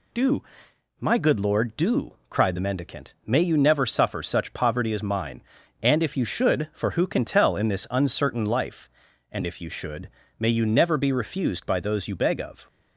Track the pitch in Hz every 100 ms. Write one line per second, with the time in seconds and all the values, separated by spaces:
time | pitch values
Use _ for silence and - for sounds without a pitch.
0 | _ - 262 107 - - - _ _ _
1 | 139 180 156 113 101 104 120 - 190 220
2 | 65 _ _ - 101 90 98 92 87 73
3 | 67 _ - 131 180 156 143 147 123 -
4 | 120 87 - 117 - - 120 123 113 107
5 | 104 98 76 64 _ - _ _ 117 156
6 | 160 - 120 - 247 120 151 - 107 156
7 | 180 139 117 202 147 90 110 98 - 123
8 | 143 - 143 113 104 120 85 - - _
9 | _ _ _ - 87 - 82 - 80 76
10 | - _ _ _ 117 117 110 117 170 151
11 | 139 131 110 190 160 87 - 92 95 107
12 | 101 92 147 156 71 - - _ _